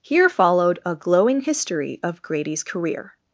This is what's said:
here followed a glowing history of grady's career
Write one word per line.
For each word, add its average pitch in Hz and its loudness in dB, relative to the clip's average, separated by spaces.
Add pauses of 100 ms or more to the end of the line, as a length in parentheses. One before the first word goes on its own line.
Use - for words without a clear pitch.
here 349 4
followed 175 2
a 170 -4
glowing 202 2
history 185 -6
of 170 -6
grady's 156 -6
career 170 -8 (180)